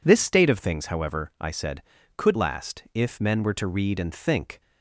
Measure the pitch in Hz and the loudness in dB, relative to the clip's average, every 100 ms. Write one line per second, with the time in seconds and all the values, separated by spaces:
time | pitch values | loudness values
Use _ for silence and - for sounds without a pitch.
0 | 151 226 - 190 170 110 95 78 - 82 | 6 6 6 4 4 4 -2 -6 -4 -4
1 | 78 78 76 _ 80 - 80 69 _ _ | -2 -4 -8 _ -8 -6 -8 -8 _ _
2 | _ - 214 113 85 64 - - - 113 | _ 0 0 2 -2 -4 -12 -16 -8 -4
3 | 117 - 104 110 107 101 98 92 98 95 | -4 -2 0 0 -2 -2 -2 -2 -2 -2
4 | 85 - - 131 - - _ _ | -4 -4 -2 -2 -4 -16 _ _